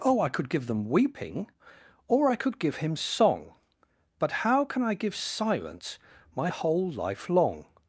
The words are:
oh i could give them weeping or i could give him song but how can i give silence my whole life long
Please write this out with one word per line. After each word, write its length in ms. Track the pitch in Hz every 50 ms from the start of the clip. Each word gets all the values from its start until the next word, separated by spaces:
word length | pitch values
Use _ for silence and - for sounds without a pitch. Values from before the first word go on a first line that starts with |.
| -
oh 160 | 262 262 226
i 100 | 175 135
could 200 | - - 147 127
give 180 | - 151 123
them 220 | 123 113 107 104 110
weeping 600 | 127 190 262 - - - - 82 85 - 208 - _ _ _ - - - - - _ _ _
or 220 | - 233 269 302 277
i 60 | 247
could 240 | - - 277 220 -
give 180 | - 151 -
him 180 | - 156 156 160
song 580 | 147 - - - - 233 190 107 82 73 - - _ _ _ _ _ _ _ _ _ _ _ _ _
but 120 | 160 147 - - -
how 220 | 220 254 277 285
can 180 | 277 - 254 247
i 100 | 226 208
give 220 | - - 208 -
silence 840 | - - - - - 220 220 196 117 82 78 82 90 - - - - _ - - - _ _ _
my 140 | 127 143
whole 420 | 175 170 - - 160 160 180 190 185
life 400 | 147 101 85 92 98 - - -
long 360 | 175 180 165 113 82 76 73 _ _ _ _